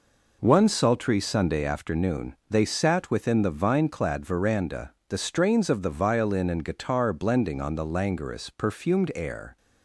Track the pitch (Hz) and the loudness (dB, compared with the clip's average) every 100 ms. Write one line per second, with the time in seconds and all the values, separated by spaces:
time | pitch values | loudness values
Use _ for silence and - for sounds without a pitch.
0 | _ _ _ _ 104 165 214 - 123 120 | _ _ _ _ 4 6 6 4 2 2
1 | - 101 - 110 90 78 71 73 - 82 | 2 0 0 0 2 0 -2 -4 -2 0
2 | 92 73 62 - _ 110 104 - 156 175 | 0 -2 -6 -12 _ 0 0 2 2 0
3 | - 113 - 117 101 76 101 139 156 - | 0 -2 2 2 2 0 0 2 0 0
4 | 92 71 71 87 101 107 82 65 58 _ | -2 -2 -2 0 0 0 -2 -6 -10 _
5 | _ - - - 190 226 175 117 87 73 | _ -6 -4 0 2 2 2 0 -2 0
6 | 101 117 110 95 90 85 78 - - 127 | 0 2 0 0 0 -2 -4 -8 -4 -2
7 | 120 80 98 127 98 69 69 80 78 87 | 0 -2 0 0 0 -2 -4 -4 -2 -2
8 | 98 87 67 58 - - 110 - 170 190 | -2 -2 -6 -10 -12 -4 -4 -2 -2 0
9 | 185 - 78 55 58 - _ _ | 0 -4 -6 -8 -14 -20 _ _